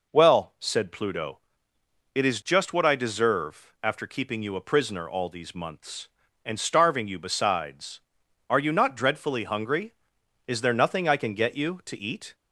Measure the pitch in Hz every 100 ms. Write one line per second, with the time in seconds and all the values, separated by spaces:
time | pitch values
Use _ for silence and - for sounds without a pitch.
0 | _ 143 160 123 - _ - 117 95 -
1 | 104 87 76 - _ _ _ _ _ _
2 | _ 135 135 113 - 175 - 175 160 139
3 | 123 104 117 98 76 - - _ 110 -
4 | 107 - 127 113 104 95 - 151 117 95
5 | 82 92 90 87 80 90 82 76 - -
6 | - _ _ _ - - - 160 170 135
7 | 107 92 90 - 110 90 76 69 - -
8 | _ _ _ _ _ 131 147 165 247 123
9 | 131 151 151 123 101 107 110 151 220 _
10 | _ _ _ _ - 117 123 117 147 190
11 | 170 143 117 101 113 131 151 180 - 101
12 | 101 202 - _ _